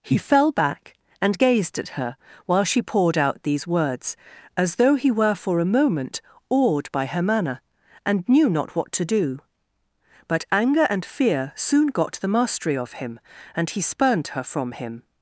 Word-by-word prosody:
He - - +1
fell 285 +1 +4
back - - -2 0.3
and 200 -1 +1
gazed 230 -9 +3
at - - -7
her 125 -1 -4 0.3
while 190 +2 +3
she 205 +6 +2
poured 175 -8 +1
out 140 -2 0
these 145 +1 -2
words, 155 -7 -2 0.4
as 180 -1 0
though 260 +4 +5
he 275 0 +2
were 215 -2 +2
for 180 -3 -2
a 175 +4 0
moment 200 - +1 0.3
awed 245 - +2
by 135 -1 -2
her 175 +6 -3
manner, 175 - -1 0.4
and 200 -3 0
knew 280 +3 +6
not 160 -2 -2
what 165 - -3
to 180 - 0
do. 165 -10 -1 0.9
But 165 0 -1
anger 275 +10 +4
and 195 -3 -2
fear 150 - -1
soon 295 +1 +3
got 165 - -2
the 195 - -3
mastery 205 - 0
of 125 -1 -8
him, 115 -3 -9 0.4
and 165 0 -1
he 200 - -4
spurned 245 - +1
her 130 -2 -6
from 130 -3 -5
him. 115 0 -10
180 Hz, 180 wpm, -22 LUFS, 145-235 Hz, 0.9 s, knew